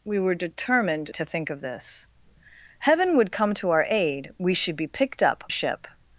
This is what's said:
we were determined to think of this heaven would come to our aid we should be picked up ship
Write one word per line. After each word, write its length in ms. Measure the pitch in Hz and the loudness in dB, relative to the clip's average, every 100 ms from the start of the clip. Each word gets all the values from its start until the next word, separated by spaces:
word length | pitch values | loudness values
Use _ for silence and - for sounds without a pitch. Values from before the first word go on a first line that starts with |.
we 160 | 208 208 | -2 0
were 160 | 185 | 0
determined 760 | 175 175 - - 247 196 156 151 | 0 -4 -6 0 2 2 -2 -6
to 100 | - | -6
think 240 | 156 165 156 | -4 -4 -6
of 120 | 143 | -8
this 460 | 135 123 - - - _ - _ - - - _ | -8 -8 -10 -10 -12 _ -20 _ -20 -20 -20 _
heaven 380 | - 320 370 302 | 4 4 6 4
would 140 | 208 | 2
come 200 | - 208 | 0 0
to 160 | 202 185 | 0 2
our 140 | 160 - | 2 2
aid 420 | 220 165 139 139 - | 2 0 -2 -10 -4
we 140 | 180 | 0
should 240 | 180 - 156 | 2 0 -2
be 100 | 156 | -6
picked 340 | - 269 - | -2 -2 2
up 280 | 165 113 - | 0 0 -4
ship 380 | - 139 - - - _ | -2 -2 -6 -12 -20 _